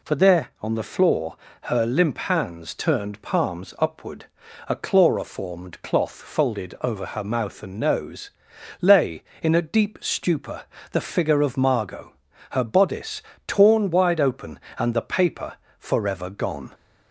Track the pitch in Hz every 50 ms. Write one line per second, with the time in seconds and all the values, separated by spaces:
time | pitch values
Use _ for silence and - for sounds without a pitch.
0 | _ - 151 135 185 196 185 165 135 - _ _ - 110 110 113 - - - -
1 | 185 175 127 80 80 80 - _ - - - _ - - 127 120 113 113 127 160
2 | 180 156 - - - - 185 170 127 90 82 85 82 - - - - 170 147 113
3 | 101 101 104 - - - - 180 151 101 87 85 92 - - - 160 160 _ -
4 | - - 76 71 - _ _ _ - - - - - - 120 - - - - 190
5 | 180 151 117 101 90 - - - 98 90 87 87 90 92 - - - - - 139
6 | 95 - - - - - - - 147 123 107 101 92 90 - - - 127 110 95
7 | 95 - - 113 101 101 113 117 107 98 - - - 98 95 104 135 156 135 95
8 | 76 76 85 - - - _ _ _ _ - - - - - _ - 190 202 175
9 | 127 90 82 78 _ _ - - - 160 160 170 165 151 - 220 214 214 - -
10 | - - - - - 185 170 131 - 117 95 82 - _ - - - - - 147
11 | - - - 185 160 147 151 147 147 139 - 135 131 131 131 117 107 95 - 76
12 | - - _ _ _ _ _ _ - - - 131 120 110 - 185 196 156 117 76
13 | 69 - - - _ - - _ _ - - - 196 214 220 220 208 185 151 180
14 | 185 175 170 156 143 135 123 - - 80 76 - - - - - 117 120 110 113
15 | - _ - - 185 175 - - - - - _ _ _ _ _ - - 143 117
16 | 104 98 98 82 90 92 101 - 120 98 80 71 67 64 - _ _ _ _ _
17 | _ _